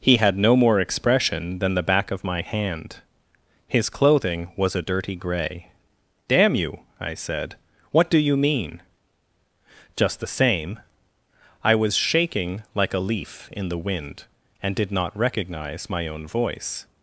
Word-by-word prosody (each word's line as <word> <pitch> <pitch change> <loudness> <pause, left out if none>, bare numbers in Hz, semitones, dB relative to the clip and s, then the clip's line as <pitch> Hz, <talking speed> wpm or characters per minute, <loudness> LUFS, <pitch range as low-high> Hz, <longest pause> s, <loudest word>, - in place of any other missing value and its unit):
He 130 -2 +7
had 100 -4 +4
no 110 +5 +6
more 115 -5 +5
expression 90 -4 +1
than 95 0 0
the 90 - +1
back 95 +3 +2
of 95 -1 -5
my 90 -2 -2
hand. 95 -5 -5 0.7
His 115 -2 +1
clothing 95 - +2
was 95 -1 0
a 90 - 0
dirty 95 +3 -3
gray. 90 -1 -5 0.6
"'Damn - - +6
you!' - - -3 0.2
I - - -4
said; - - -6 0.4
'what 165 +3 +5
do 165 - +5
you 145 -2 +3
mean?' 140 - 0 1.2
"Just - - +1
the - - -5
same, 105 -6 +1 0.8
I 110 0 +6
was 110 -2 +1
shaking 105 - +1
like 100 -2 0
a 95 - +1
leaf 95 +1 -5
in 95 -3 -6
the 85 - -4
wind 85 -5 -6 0.4
and 100 -1 -2
did 105 -2 -2
not 95 +2 -2
recognize 90 - -3
my 85 -1 -3
own 75 0 -9
voice. 120 +8 -4
95 Hz, 155 wpm, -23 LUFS, 90-115 Hz, 1.2 s, He